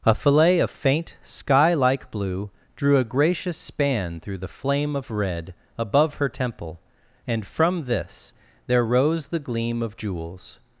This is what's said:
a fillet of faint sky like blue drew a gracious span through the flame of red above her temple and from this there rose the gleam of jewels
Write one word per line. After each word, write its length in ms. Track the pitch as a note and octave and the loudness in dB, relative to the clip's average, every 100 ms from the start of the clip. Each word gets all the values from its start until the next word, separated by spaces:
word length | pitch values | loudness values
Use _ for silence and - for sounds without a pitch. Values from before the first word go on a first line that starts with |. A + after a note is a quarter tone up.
a 120 | - | 2
fillet 440 | G#2+ D3 D3 E3 F3+ | 2 4 4 4 4
of 120 | A#2 | 0
faint 460 | - C3 D3+ E3+ - | 0 0 0 -4 -12
sky 540 | - - - C3+ D#3+ | -6 -6 2 4 4
like 340 | E3 B2+ C3+ - | 4 2 0 -4
blue 400 | G#2+ G2 F#2 G#2 _ _ | -4 -2 -2 -6 _ _
drew 220 | - C#3+ C#3 | -2 4 4
a 60 | |
gracious 540 | A#2 B2+ D#3 F3+ F3+ - | 2 2 2 0 -4 -6
span 640 | - - C#3+ A#2+ F2 E2+ | -8 -2 0 0 -2 -6
through 200 | - F#2+ | -6 -6
the 80 | F#2+ | -8
flame 480 | - C3+ C#3+ D3 | -6 -2 0 0
of 160 | C#3+ B2+ | -4 -4
red 420 | G#2+ G2 E2+ E2 - _ - | -2 0 -2 -6 -16 _ -8
above 380 | A2 C#3 D#3 | 0 2 2
her 140 | - C#3 | 0 -4
temple 500 | - B2 - E2 E2 _ _ _ _ - | -2 -4 -4 -10 -10 _ _ _ _ -4
and 180 | A2+ | -4
from 400 | G#2 - E3 F#3 | -4 0 0 0
this 480 | B2+ G#2 E2 - - _ _ _ | -2 -2 -2 -12 -18 _ _ _
there 180 | - B2 | 0 0
rose 440 | A2+ B2 D3 E3 - | 4 2 2 0 -4
the 120 | E3 | -6
gleam 440 | C3+ A#2 A#2 A#2 | -4 -2 -2 -2
of 120 | A#2 | -6
jewels 680 | - G#2+ F2 E2 F#2 - - _ _ | -6 -6 -4 -6 -10 -14 -16 _ _